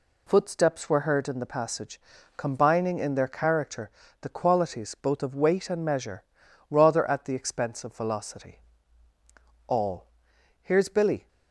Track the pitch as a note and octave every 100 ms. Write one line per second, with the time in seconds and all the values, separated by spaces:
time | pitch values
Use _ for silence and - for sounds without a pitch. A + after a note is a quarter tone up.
0 | _ _ _ G3 G3+ - E3 - - D3
1 | D3+ C#3+ C#3 B2+ B2 C3+ A#2 - G#2+ -
2 | _ - _ - D3 C3 D3 E3+ F3+ F3
3 | C#3+ C3+ C3 - D#3 D#3+ C#3 - G#2+ _
4 | - _ D3+ - F3 F3+ E3+ A#2+ G#2 -
5 | C#3 C#3+ C#3 C#3 D3+ F#3 - F3 D#3+ C#3
6 | A#2+ F#2 _ _ _ _ _ D3 D#3 D#3+
7 | - C#3 - C3 - - A#2 A2+ A#2 -
8 | A2 G#2+ - - - - _ _ _ _
9 | _ _ _ _ _ _ - B2 G2+ F2+
10 | _ _ _ _ _ _ - F#3 F#3+ G#3
11 | G#3 A2 _ _ _